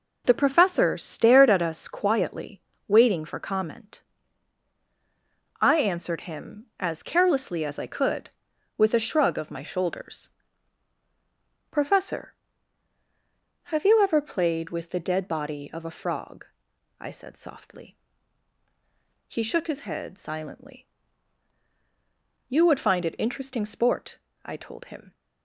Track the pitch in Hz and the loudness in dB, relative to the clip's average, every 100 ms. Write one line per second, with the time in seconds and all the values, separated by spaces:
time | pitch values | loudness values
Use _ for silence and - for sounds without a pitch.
0 | _ _ - 240 277 302 370 - 170 160 | _ _ 2 4 4 4 4 4 0 0
1 | - - 226 262 269 190 170 160 - - | -4 2 6 8 8 6 2 -2 -6 -2
2 | 202 226 175 - - - _ _ - 214 | 0 0 0 -4 -10 -14 _ _ 4 6
3 | 247 170 156 143 - 190 170 - - - | 6 2 -4 -10 -6 -4 -4 -10 -18 -20
4 | _ _ _ _ _ _ _ _ _ _ | _ _ _ _ _ _ _ _ _ _
5 | _ _ _ _ _ _ 226 320 220 170 | _ _ _ _ _ _ 2 4 2 -2
6 | - 165 - 151 - 202 - - 175 160 | -4 -6 -6 -10 -10 -16 -18 -6 -4 -4
7 | - 339 370 285 - 175 151 - 127 - | -2 2 4 2 -2 -4 -4 -6 -8 -2
8 | 262 143 - _ _ _ _ - 214 226 | -2 -2 -10 _ _ _ _ 0 2 2
9 | - 311 214 156 151 139 160 185 180 - | 0 2 2 0 -8 -10 -6 -2 -2 -4
10 | - - - _ _ _ _ _ _ _ | -12 -12 -12 _ _ _ _ _ _ _
11 | _ _ _ _ _ _ _ 294 285 392 | _ _ _ _ _ _ _ -2 2 2
12 | - - - _ _ _ _ _ _ _ | 2 -6 -10 _ _ _ _ _ _ _
13 | _ _ _ _ _ _ - 302 381 440 | _ _ _ _ _ _ -6 0 4 6
14 | 392 302 294 - 170 165 160 170 165 180 | 6 2 0 0 0 0 -2 -6 -4 -4
15 | 170 185 185 156 147 147 143 160 160 - | 0 -2 0 -4 -4 -6 -8 -8 -10 -6
16 | 180 151 - - - _ _ _ _ _ | -4 -4 -8 -18 -20 _ _ _ _ _
17 | 131 - - - - - - - - _ | -10 -10 -12 -14 -14 -14 -20 -20 -20 _
18 | _ _ _ _ _ _ _ _ _ _ | _ _ _ _ _ _ _ _ _ _
19 | _ _ _ - 220 339 330 285 208 135 | _ _ _ -4 -2 -2 -2 -6 -4 -6
20 | 85 185 - 156 156 - - - _ _ | -6 -10 -8 -8 -8 -12 -18 -20 _ _
21 | _ _ _ _ _ _ _ _ _ _ | _ _ _ _ _ _ _ _ _ _
22 | _ _ _ _ _ 269 339 269 214 180 | _ _ _ _ _ 2 4 4 2 0
23 | 165 - 220 - 262 233 208 - 240 - | -2 -2 -4 -4 -6 -4 -4 0 0 0
24 | - - _ _ - 156 - 58 - - | -6 -18 _ _ -12 -12 -10 -14 -14 -16
25 | - _ _ _ | -18 _ _ _